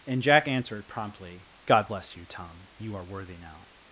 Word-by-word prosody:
And 130 -1 -2
Jack 145 +1 +6
answered, 120 -6 -4
promptly: 95 -5 -12 0.2
"God - - +4
bless - - -8
you, 85 - -18
Tom, 90 +2 -15
you 110 -1 -11
are 95 -2 -10
worthy 95 -1 -14
now!" 80 -2 -20
100 Hz, 185 wpm, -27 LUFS, 90-120 Hz, 0.2 s, Jack